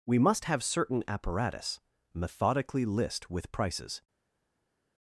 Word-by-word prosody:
We 120 +1 +5
must 200 - +6
have 150 -7 +1
certain 130 -5 +1
apparatus; 100 -1 -2 0.3
methodically 135 -1 +1
list 110 +2 -1
with - - -6
prices. - - -3
125 Hz, 105 wpm, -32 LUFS, 115-140 Hz, 0.3 s, must